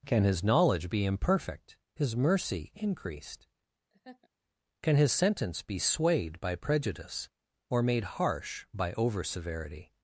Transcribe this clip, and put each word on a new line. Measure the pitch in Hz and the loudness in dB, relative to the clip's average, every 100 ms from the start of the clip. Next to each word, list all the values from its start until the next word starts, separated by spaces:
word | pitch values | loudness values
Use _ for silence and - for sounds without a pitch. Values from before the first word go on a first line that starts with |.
Can | - 117 | 2 4
His | 101 90 | 4 4
knowledge | 98 127 175 90 85 | 4 4 4 2 0
be | 107 | 0
imperfect, | 98 98 - 190 - 78 _ - _ | 0 2 2 2 0 -12 _ -20 _
His | - 139 | -4 -2
mercy | 117 139 185 - 85 78 | 2 2 2 0 -6 -6
increased? | - 208 190 - 76 - - _ _ _ _ _ _ 254 247 _ _ _ _ _ _ | -6 -4 -4 -6 -8 -12 -18 _ _ _ _ _ _ -20 -20 _ _ _ _ _ _
Can | - 147 | 2 4
His | 147 | 4
sentence | - 190 214 95 82 | 4 0 0 -4 -6
be | - 95 | -6 -4
swayed | - - 165 156 82 80 | -2 0 2 2 -2 -6
by | 92 90 | -6 -4
prejudice, | - 151 113 - - - - _ _ _ _ | 0 0 0 -6 -10 -12 -12 _ _ _ _
or | 120 | 2
made | 120 120 | 2 2
harsh | 95 - 170 78 - - - | -2 -2 0 0 -6 -12 -12
by | 95 87 | -4 -2
over | - 117 101 | 0 0 0
severity? | - 92 85 82 78 78 - _ | -4 -6 -4 -6 -6 -10 -16 _